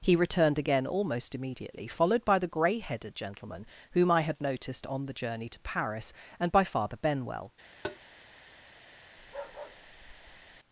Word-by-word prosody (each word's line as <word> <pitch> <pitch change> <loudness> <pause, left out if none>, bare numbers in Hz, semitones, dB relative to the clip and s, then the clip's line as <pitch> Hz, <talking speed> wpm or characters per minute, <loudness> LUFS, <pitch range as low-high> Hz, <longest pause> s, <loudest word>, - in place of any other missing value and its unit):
He 180 - +7
returned 170 -3 +4
again 140 -3 +2
almost 140 -10 0
immediately, 130 -5 -8
followed 200 - +3
by 200 -2 +6
the 180 - -2
gray 170 +6 +2
headed 110 - -8
gentleman 100 +2 -9 0.2
whom 180 0 +5
I 170 -1 +6
had 155 -2 -3
noticed 130 -2 -2
on 135 +1 -4
the 135 - -8
journey 115 -2 -5
to - - -8
Paris 110 0 -2 0.3
and 175 0 0
by 195 -1 +8
Father 190 - -3
Benwell. 145 -5 -3
145 Hz, 135 wpm, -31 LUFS, 125-175 Hz, 0.3 s, by